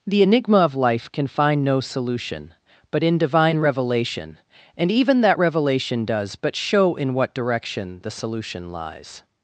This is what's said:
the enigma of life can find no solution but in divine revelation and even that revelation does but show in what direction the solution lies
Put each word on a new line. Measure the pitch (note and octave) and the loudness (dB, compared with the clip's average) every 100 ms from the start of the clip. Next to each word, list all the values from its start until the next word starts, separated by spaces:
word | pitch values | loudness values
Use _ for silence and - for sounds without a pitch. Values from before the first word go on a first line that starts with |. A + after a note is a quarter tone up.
| - | 0
the | G3+ | 4
enigma | F#3+ A#3+ A3 G3+ | 6 4 4 4
of | E3 | 4
life | C3+ B2+ A#2 - | 2 2 0 -4
can | - C#3 | -6 -4
find | - D3 D3 | 0 2 2
no | C#3 C3+ | 2 0
solution | - C3+ B2 A#2+ - D#2 D2+ _ _ _ _ | -2 -6 -4 -6 -6 -12 -14 _ _ _ _
but | D3+ | -2
in | E3 E3+ | 0 2
divine | D#3 D#3+ D#3+ D#3 | 2 4 4 2
revelation | D3+ C3 B2 A#2+ A#2+ - D#2+ D#2 _ _ _ | 0 0 -2 -2 -2 -8 -12 -18 _ _ _
and | - F3 | -4 0
even | A3+ C4 B3+ | 2 2 4
that | A3 E3+ | 4 4
revelation | E3+ D#3 C#3+ C3+ - A#2+ | 2 2 0 -2 -2 -4
does | A2 A2 G2+ | -2 -4 -4
but | - D3 | -6 -6
show | - - G3+ F#3 | -6 -2 2 2
in | D#3 C3+ | 0 -4
what | B2+ B2 | -2 -2
direction | - A#2+ A#2 - - F#2 F2+ | -2 -2 -4 -4 -8 -10 -10
the | A2 | -12
solution | - A2+ A2+ G#2+ F2+ F2 | -8 -8 -8 -8 -12 -10
lies | F2 D#2+ D#2+ - - _ _ | -10 -10 -12 -18 -20 _ _